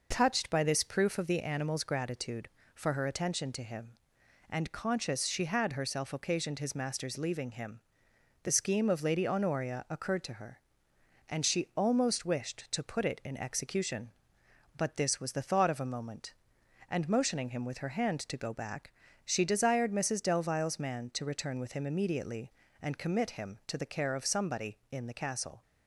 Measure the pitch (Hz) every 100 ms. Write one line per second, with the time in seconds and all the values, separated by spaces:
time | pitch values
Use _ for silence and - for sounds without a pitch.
0 | _ - 254 - - 160 151 156 - -
1 | 196 - 170 175 - 147 151 156 - 139
2 | 123 123 - 117 - _ - - 156 139
3 | 135 - 175 170 135 127 113 113 117 -
4 | _ _ _ _ - 160 160 - 220 233
5 | - 135 - - 165 233 214 131 135 139
6 | 135 139 - 170 156 139 143 143 131 -
7 | 131 131 160 165 127 117 110 113 _ _
8 | _ _ _ _ - - - 202 220 165
9 | 156 165 165 196 196 139 127 123 - 156
10 | - 190 - 110 107 131 _ _ _ _
11 | _ _ - 156 147 180 - - 208 247
12 | 247 - 170 156 - - - - - -
13 | 190 - 139 135 127 - 131 196 180 113
14 | 117 _ _ _ _ - _ - 160 -
15 | 139 - 131 139 - 190 180 135 127 120
16 | 117 110 - - _ _ _ _ - 175
17 | 156 220 269 156 127 123 123 127 139 151
18 | 233 156 - 139 113 113 110 147 - _
19 | - - - - 175 202 233 233 233 202
20 | 196 214 185 175 165 156 160 - 139 120
21 | 120 - 143 143 147 127 123 143 143 160
22 | 202 147 98 117 127 _ _ _ 147 143
23 | 165 196 240 - 101 101 - 143 143 -
24 | 139 131 - 202 196 117 110 - _ 135
25 | 120 - 143 127 - 123 _ _